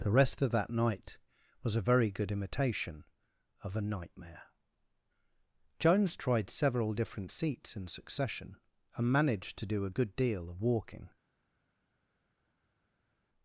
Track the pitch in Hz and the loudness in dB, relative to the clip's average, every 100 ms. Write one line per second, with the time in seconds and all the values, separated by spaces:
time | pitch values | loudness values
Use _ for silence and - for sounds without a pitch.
0 | 104 120 135 - 131 113 - 117 117 104 | 4 6 6 4 2 0 -2 0 0 0
1 | - - _ _ _ _ 117 107 95 127 | -10 -16 _ _ _ _ 0 0 4 4
2 | 110 98 98 101 98 - 135 107 - 78 | 2 0 -2 -2 -4 -2 0 -2 -6 -10
3 | - _ _ _ _ _ 98 104 104 101 | -18 _ _ _ _ _ -6 -2 -2 -4
4 | 87 - 85 85 - _ _ _ _ _ | -8 -14 -18 -18 -20 _ _ _ _ _
5 | _ _ _ _ _ _ _ _ 160 196 | _ _ _ _ _ _ _ _ 4 6
6 | 196 - - 117 101 - 143 120 110 110 | 4 0 2 2 2 2 2 2 0 -2
7 | 113 - 92 - 160 - - 101 92 - | -4 -4 -2 0 0 -2 -4 -2 -2 -2
8 | - - - - - 95 _ _ _ - | 0 0 0 -4 -10 -16 _ _ _ -2
9 | 117 135 151 104 - - 101 107 98 95 | 2 4 2 0 -4 -8 -4 -4 -2 -2
10 | 117 - 127 98 87 87 117 117 - 90 | -2 0 -2 -2 -6 -2 0 0 -4 -16
11 | 82 _ _ _ _ _ _ _ _ _ | -16 _ _ _ _ _ _ _ _ _
12 | _ _ _ _ _ _ _ _ _ _ | _ _ _ _ _ _ _ _ _ _
13 | _ _ _ _ | _ _ _ _